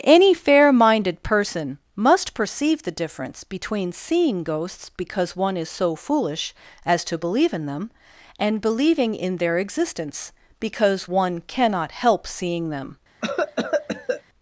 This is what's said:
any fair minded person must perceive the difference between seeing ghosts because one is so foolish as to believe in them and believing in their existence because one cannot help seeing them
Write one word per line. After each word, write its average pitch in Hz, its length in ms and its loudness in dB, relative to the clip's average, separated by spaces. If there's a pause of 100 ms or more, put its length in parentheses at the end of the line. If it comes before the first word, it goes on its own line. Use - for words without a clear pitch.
any 359 300 8
fair 285 400 6
minded 220 480 4
person 170 560 -2 (180)
must 277 380 2
perceive 294 500 -2
the 165 140 -6
difference - 460 -8
between 190 480 -6
seeing 285 520 0
ghosts 156 460 -6
because - 460 -4
one 190 200 -2
is 165 140 -4
so 170 260 -2
foolish 175 600 -4 (320)
as 170 180 0
to 165 140 -6
believe 220 340 0
in 156 140 -6
them 151 240 -8 (480)
and 214 220 0
believing 233 520 2
in 185 240 -4
their 170 220 0
existence 196 720 -6 (280)
because 202 500 0
one 180 340 -2
cannot 208 500 -2
help - 380 0
seeing 170 400 -4
them 139 300 -10 (1400)